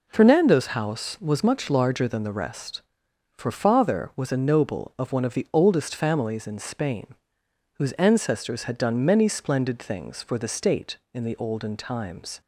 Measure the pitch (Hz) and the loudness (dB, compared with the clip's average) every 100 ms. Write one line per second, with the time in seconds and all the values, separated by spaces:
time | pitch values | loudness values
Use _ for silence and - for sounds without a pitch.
0 | _ - 226 311 311 143 - 120 107 113 | _ 6 8 8 6 4 2 -4 -4 -6
1 | - - 156 147 214 262 - 135 123 127 | -10 -8 -2 2 2 0 0 2 2 0
2 | 123 113 104 101 85 - - - _ _ | -2 -2 -4 -6 -6 -8 -16 -16 _ _
3 | _ _ _ - 123 - 196 247 190 92 | _ _ _ -8 -8 0 2 4 2 -2
4 | - - 131 127 135 156 143 80 - - | -6 -8 -4 -2 2 2 2 -4 -10 -8
5 | 123 131 123 131 - 156 190 170 - - | -4 -2 -2 -4 0 4 4 4 -4 -4
6 | 156 160 113 110 - 104 - - 147 107 | 0 0 -2 -6 -8 -10 -12 -6 -4 -4
7 | - - _ _ _ _ _ _ 139 - | -10 -20 _ _ _ _ _ _ -4 2
8 | 190 220 - 113 - 120 - 117 120 120 | 4 4 2 -4 -4 -8 -6 -2 0 2
9 | 139 214 214 - - 135 127 120 - 95 | 4 4 4 0 -2 0 0 -4 -6 -8
10 | 60 - - 120 110 - 208 151 - - | -8 -14 -6 -6 -4 -2 -2 -2 -6 -16
11 | _ 127 113 110 113 110 107 104 - 120 | _ -8 -6 -6 -6 -6 -6 -8 -6 -6
12 | 98 82 - - | -6 -10 -14 -16